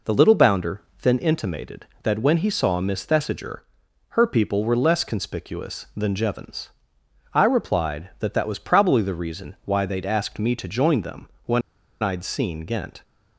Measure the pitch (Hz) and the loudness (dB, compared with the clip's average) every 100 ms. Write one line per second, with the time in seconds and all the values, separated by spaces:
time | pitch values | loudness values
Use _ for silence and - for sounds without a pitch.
0 | - 107 170 196 120 95 85 95 _ _ | 0 4 6 8 6 4 -2 -6 _ _
1 | 127 123 - 160 101 80 - - - _ | 2 2 2 0 -2 -6 -8 -14 -16 _
2 | 113 107 127 165 202 - 104 90 95 95 | -2 2 2 2 0 0 0 2 0 -4
3 | - 156 - 104 - - _ _ _ _ | 0 -2 0 -6 -8 -12 _ _ _ _
4 | _ - 233 120 104 101 107 120 147 170 | _ 0 2 2 2 0 2 2 2 0
5 | - 104 - 85 - 87 - - - - | -2 -4 -4 -8 -8 -10 -8 -12 -12 -4
6 | 101 98 107 - - - - _ _ _ | -2 0 -2 -4 -12 -14 -14 _ _ _
7 | _ _ _ 143 208 262 - 90 80 73 | _ _ _ 2 2 2 0 0 0 -6
8 | 90 - 104 120 107 101 - 185 196 131 | -12 -6 -2 -2 -2 -6 2 2 4 2
9 | 95 85 85 82 - - - 98 98 95 | 2 -4 -6 -8 -12 -12 -2 0 0 -4
10 | 92 107 - - 110 123 87 110 151 139 | -2 -2 -2 -4 -2 -2 -4 0 2 2
11 | 82 - - _ - 120 - _ _ _ | -2 -12 -18 _ -2 -2 -2 _ _ _
12 | 104 92 - - 107 80 80 113 - - | -4 -4 -6 -4 -4 -4 -6 -6 -6 -14
13 | _ _ _ | _ _ _